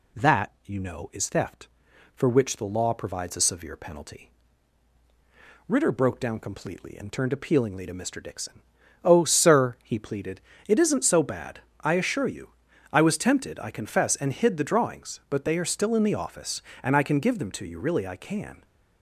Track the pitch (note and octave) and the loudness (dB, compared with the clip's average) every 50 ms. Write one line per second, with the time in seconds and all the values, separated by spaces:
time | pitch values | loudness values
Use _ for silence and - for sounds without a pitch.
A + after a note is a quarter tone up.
0 | _ _ _ A2 G#2+ D3 C#3+ G2 G2+ - _ _ _ - G2+ G2 F#2 F2+ D#2+ D#2 | _ _ _ 2 4 4 4 4 0 -4 _ _ _ -8 -6 -6 -6 -8 -8 -10
1 | - - - G2+ - - - F3 A#2+ - - _ - _ _ _ _ _ _ - | -12 -12 -8 -8 -8 -2 0 -2 -2 -2 -8 _ -20 _ _ _ _ _ _ -20
2 | - _ _ - C#3 B2+ A#2 C3+ B2+ - - - A2 G2+ G#2 A2+ A#2 A#2 A2+ - | -20 _ _ 0 0 4 4 4 4 4 -4 -6 -6 -4 0 0 2 2 0 -2
3 | - G2 F#2+ F2+ F2+ F2 - F2 - - G2 E2+ E2+ C#2+ D#2 _ - - E2 C#2+ | -6 -8 -6 -6 -6 -6 -2 -2 -2 -2 -2 -4 -12 -14 -14 _ -14 -14 -14 -14
4 | D2 - - - - _ _ _ _ _ _ _ _ _ _ _ _ _ _ _ | -14 -16 -18 -20 -20 _ _ _ _ _ _ _ _ _ _ _ _ _ _ _
5 | _ _ _ _ _ _ _ _ - - - _ _ - A3 C#4+ D#4+ C4 - - | _ _ _ _ _ _ _ _ -20 -20 -20 _ _ 0 0 2 2 2 2 2
6 | C3 B2+ - - - A#2 A2 G#2+ - G#2 G2 - - G#2+ F2+ - - - - - | 2 2 2 0 -6 -6 -4 -6 -8 -10 -12 -10 -12 -12 -12 -12 -14 -18 -16 -14
7 | G#2 G2+ - - C3 B2 C#3 - - - E3+ C#3 A#2 G#2+ F#2 F#2+ F#2 F2 F2+ F#2 | -14 -8 -4 -4 -2 -2 -2 -6 -2 2 2 2 2 0 -6 -8 -10 -10 -10 -10
8 | F2+ - - E2 D#2 D#2+ - - - - _ - _ _ _ _ _ _ _ _ | -10 -10 -12 -12 -14 -14 -12 -12 -12 -12 _ -20 _ _ _ _ _ _ _ _
9 | - F3+ F3 F3 D#3+ - - - - F3 D#3 C#3 B2+ B2 A2+ _ _ _ A#2+ G#2 | 6 8 8 8 8 4 2 6 8 8 8 8 6 2 -2 _ _ _ -6 -6
10 | - - A2+ G2+ F#2 F#2+ F#2+ - _ _ - - - - G#3+ B3+ F4 D#4 D4 B3+ | -4 -8 -8 -8 -6 -8 -10 -12 _ _ -20 -18 0 2 4 4 4 2 2 0
11 | - - - E3 D3 - G2+ E2+ C#2+ C#2 - - _ _ _ _ - D3 E3+ F#3 | 2 4 4 4 2 0 -6 -10 -10 -14 -16 -18 _ _ _ _ -2 0 0 0
12 | F3 - - C4+ C#4 F#3+ - - - _ _ _ _ _ _ _ _ _ - D3 | 0 -2 -2 -2 -2 -4 -4 -8 -16 _ _ _ _ _ _ _ _ _ 4 6
13 | D#3+ D#3+ D#3 - - A3+ C#4+ C4 - - - - - A2 - - A2 - - G3 | 6 6 4 2 2 2 2 2 0 -6 -10 -10 -10 -10 -8 -8 -10 -2 0 0
14 | D3+ A2 - - C#3+ C#3 B2+ - - A#3+ F3+ D3 D3 - F#3 A3+ A3 A#2 D2 C#2+ | 2 2 0 -2 -2 -4 -2 2 2 2 2 0 -2 0 0 0 0 0 -6 -12
15 | - - - - _ _ C#3 C#3 - D3+ D#3+ F3 E3+ - - - G#3 A3 A#3 A3 | -16 -16 -16 -16 _ _ -4 -2 0 -2 -2 -2 -2 -4 -2 -2 0 0 2 2
16 | G#3+ G#3+ E3 F#2+ E2+ - - - - - - - _ - - - - B2 C#3 D3 | 2 2 0 -2 -4 -8 -10 -12 -10 -10 -10 -10 _ -16 -20 -6 -2 2 2 2
17 | C#3 - D3+ C#3+ - A#3 B3+ G3 A#2 F#2+ - - G2 F2 E2+ E2 G2+ D#3 F3 C3 | 4 2 0 2 2 0 0 0 -6 -8 -8 -10 -10 -10 -10 -6 -4 -2 -2 -2
18 | F#2+ F#2 F#2 - - - G3 G#3+ - - - - _ _ _ _ _ _ _ _ | -4 -4 -10 -12 -10 -10 -8 -8 -8 -10 -14 -18 _ _ _ _ _ _ _ _